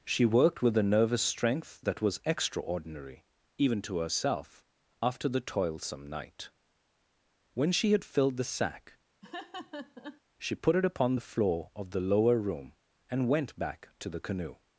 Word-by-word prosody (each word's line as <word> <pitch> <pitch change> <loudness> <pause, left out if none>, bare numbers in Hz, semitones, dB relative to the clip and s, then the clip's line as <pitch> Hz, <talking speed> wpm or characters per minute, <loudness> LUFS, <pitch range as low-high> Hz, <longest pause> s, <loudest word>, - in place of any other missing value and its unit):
She 125 - +3
worked 120 +9 +5
with 120 -2 +4
a 110 - +5
nervous 110 +3 +4
strength 125 +7 0
that - - -2
was 100 -3 0
extraordinary, 80 - -3 0.3
even 120 -7 +2
to 95 -5 -4
herself, 80 0 -2 0.4
after 125 +4 0
the 130 0 -1
toilsome 80 - -4
night. 75 -1 -10 1.0
When 140 +8 +1
she 210 +4 +3
had 210 -1 +3
filled 135 -2 +1
the 130 - 0
sack, 125 - -4 1.4
she - - -4
put 160 +1 +2
it 185 0 +3
upon 130 -9 +2
the 125 - 0
floor 100 -8 -1
of 100 -3 -10
the 95 - -1
lower 105 +6 +4
room 95 - -5 0.4
and 125 -1 0
went 145 -2 0
back - - -6
to - - -6
the - - -8
canoe. 90 -5 -6
115 Hz, 155 wpm, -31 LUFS, 90-130 Hz, 1.4 s, worked